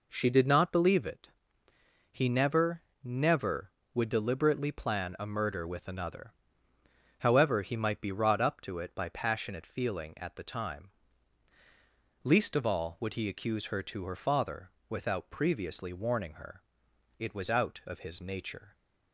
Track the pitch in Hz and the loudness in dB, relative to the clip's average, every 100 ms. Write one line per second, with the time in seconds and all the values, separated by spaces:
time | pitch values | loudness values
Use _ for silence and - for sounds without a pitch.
0 | _ - 127 131 131 143 175 170 180 196 | _ 0 4 6 6 4 4 4 4 4
1 | 107 - - _ _ _ _ _ _ _ | 0 -10 -20 _ _ _ _ _ _ _
2 | _ - 127 123 143 160 165 170 _ _ | _ 0 2 4 4 4 2 -2 _ _
3 | 123 123 151 156 104 73 - _ _ 120 | -6 0 4 4 2 -2 -6 _ _ -2
4 | 113 117 107 135 151 151 147 - 117 104 | 2 2 0 2 2 2 -2 -4 -2 -2
5 | 90 90 104 104 107 92 85 87 - 92 | -2 -6 -6 -2 -2 -2 -6 -6 -8 -6
6 | 87 85 113 _ _ _ _ _ _ _ | -6 -8 -18 _ _ _ _ _ _ _
7 | _ _ 120 123 151 113 98 113 110 104 | _ _ 4 6 6 2 -2 -2 -2 -2
8 | 101 95 110 104 127 - - 87 87 - | -4 2 2 4 2 -2 -8 -6 -6 -6
9 | 85 - 117 110 - 87 - - 123 92 | -6 -4 -2 -2 -4 -10 -10 -4 -2 -2
10 | 78 80 87 - - 120 101 71 95 _ | -8 -10 -10 -10 -8 -6 -6 -8 -14 _
11 | _ _ _ _ _ _ - _ _ _ | _ _ _ _ _ _ -20 _ _ _
12 | _ _ 123 185 - 151 117 92 82 82 | _ _ 4 4 4 0 0 0 -2 -4
13 | 110 117 104 - 117 110 - 101 - 104 | -6 -2 -4 -2 -4 -2 0 -2 -4 -8
14 | 92 90 - 143 101 78 92 _ _ 104 | -6 -4 0 0 0 -6 -14 _ _ -6
15 | - 95 - - 156 135 85 - 90 90 | -2 -4 -6 -2 -2 0 0 0 -2 -6
16 | 113 120 85 78 - - _ _ _ _ | -2 -2 -4 -12 -16 -18 _ _ _ _
17 | _ _ 113 104 95 117 110 - - 87 | _ _ -6 -4 0 0 0 -6 -12 -10
18 | 87 82 90 95 - - - _ _ _ | -8 -8 -6 -8 -8 -12 -16 _ _ _
19 | _ | _